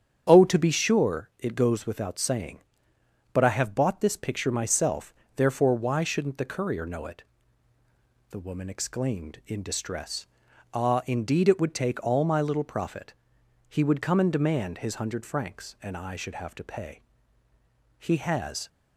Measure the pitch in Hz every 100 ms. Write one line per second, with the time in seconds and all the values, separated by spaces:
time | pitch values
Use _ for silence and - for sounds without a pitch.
0 | _ _ - 175 185 175 165 147 - 220
1 | 123 80 - _ 120 117 123 113 - 107
2 | 98 - - 120 87 85 _ _ _ _
3 | _ _ _ 127 123 127 120 101 156 -
4 | 208 - - - 139 120 113 - 160 76
5 | - _ _ - 135 - 135 123 120 147
6 | 165 - 143 135 127 - 294 95 82 82
7 | 78 - - _ _ _ _ _ _ _
8 | _ _ _ 104 92 90 95 - - 120
9 | 131 98 78 - - 107 92 - - 85
10 | - - - _ _ - _ 120 120 123
11 | 127 123 107 156 185 185 160 - 127 123
12 | - 127 160 156 147 147 147 110 90 -
13 | - _ _ _ _ _ _ - 147 143
14 | - 185 185 151 151 156 92 85 113 -
15 | 110 113 - 147 120 - - - 104 90
16 | 92 90 - - 85 - - - 80 -
17 | _ _ _ _ _ _ _ _ _ _
18 | - 165 170 151 76 73 - _ _